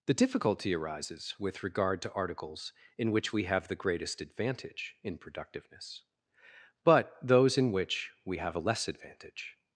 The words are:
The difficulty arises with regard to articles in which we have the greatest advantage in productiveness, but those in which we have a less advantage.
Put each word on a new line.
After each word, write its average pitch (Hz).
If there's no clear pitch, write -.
The 143
difficulty 117
arises 78
with 98
regard 95
to 110
articles 85
in 113
which 110
we 104
have 92
the 98
greatest 85
advantage -
in 90
productiveness, -
but 151
those 127
in 131
which -
we 92
have 82
a 85
less 104
advantage. -